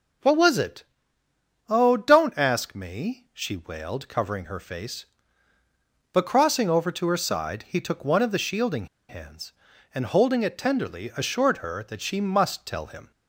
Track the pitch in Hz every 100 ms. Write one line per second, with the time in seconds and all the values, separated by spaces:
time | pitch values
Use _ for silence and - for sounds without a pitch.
0 | _ _ 262 302 349 214 95 - _ _
1 | _ _ _ _ _ _ - 220 247 240
2 | 233 302 311 - 139 120 - 101 90 95
3 | 190 254 _ - - 98 85 80 80 123
4 | - - 101 101 87 95 - 87 117 -
5 | - _ _ _ _ _ _ _ _ _
6 | _ 185 180 254 302 - 196 165 170 170
7 | 175 175 - 87 78 110 - 175 - -
8 | 139 180 240 202 - 196 240 139 95 _
9 | _ 87 78 76 - _ _ _ _ 135
10 | 120 170 247 247 208 - 254 277 156 87
11 | 110 - - - 269 220 117 98 110 110
12 | - 196 202 196 185 - - 85 76 -
13 | - _